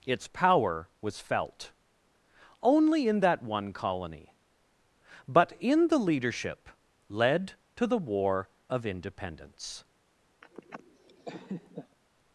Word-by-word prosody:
Its 125 -6 -3
power 170 - +2
was 105 -2 -7
felt, - - -5 0.9
only 310 +2 +5
in 215 -1 +2
that 175 -8 +3
one 105 -3 -5
colony, 90 -5 -7 0.9
but 170 +6 +5
in 305 +9 +4
the 320 -2 +4
leadership 140 - -2 0.4
led 120 - +1 0.2
to 245 - 0
the 245 0 +1
War 100 - -2 0.2
of 125 -2 -3
Independence. 95 -4 -10
125 Hz, 90 wpm, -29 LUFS, -, 0.9 s, only